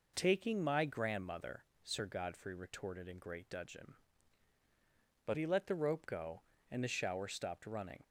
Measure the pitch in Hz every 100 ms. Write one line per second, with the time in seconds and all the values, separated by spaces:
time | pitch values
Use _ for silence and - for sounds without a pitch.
0 | _ - 180 196 226 214 151 147 156 117
1 | 110 107 90 85 64 - _ _ - -
2 | 98 92 90 87 98 90 92 - 98 90
3 | 90 90 87 85 - 90 85 - - -
4 | _ _ _ _ _ _ _ _ _ _
5 | _ _ - 113 160 190 - 180 151 156
6 | - 90 80 80 _ _ _ 127 123 -
7 | 101 92 101 - 92 87 - 107 92 -
8 | -